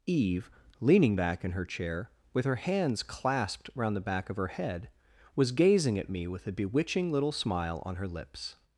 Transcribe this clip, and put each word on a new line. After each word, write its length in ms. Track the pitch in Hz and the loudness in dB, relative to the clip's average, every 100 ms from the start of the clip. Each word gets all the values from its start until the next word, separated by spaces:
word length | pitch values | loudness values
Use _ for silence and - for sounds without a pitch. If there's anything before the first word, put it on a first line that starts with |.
Eve, 440 | - 170 98 90 - - - _ | 0 2 2 0 -4 -20 -20 _
leaning 380 | 113 196 131 | 6 8 8
back 300 | 95 87 87 | 4 0 -2
in 80 | 95 | -4
her 120 | 90 | -4
chair, 460 | 87 - 85 82 - _ _ | -6 -6 -6 -6 -8 _ _
with 120 | 127 | -2
her 120 | 131 123 | 0 -2
hands 460 | - 196 165 110 | -2 0 0 -2
clasped 680 | - - 127 135 101 - - | -6 -4 -2 0 -2 -6 -12
round 220 | 131 113 101 | -4 -2 -2
the 40 | |
back 300 | 95 92 - | -2 -4 -4
of 60 | 98 | -4
her 120 | 92 | -4
head, 400 | - 180 87 - _ _ _ - | -2 -4 -4 -10 _ _ _ -8
was 180 | - 127 | 0 2
gazing 460 | 127 185 202 143 98 | 4 6 6 4 0
at 100 | - | -2
me 180 | 92 87 | -4 -4
with 200 | 92 - | -6 -6
a 60 | |
bewitching 580 | 92 98 131 170 190 180 | -2 0 0 0 -2 0
little 220 | 143 147 | 0 0
smile 500 | 147 113 90 85 85 | -2 -2 0 -2 -4
on 120 | - 92 | -6 -6
her 120 | 98 | -6
lips. 480 | 82 - - - - _ | -8 -10 -14 -16 -16 _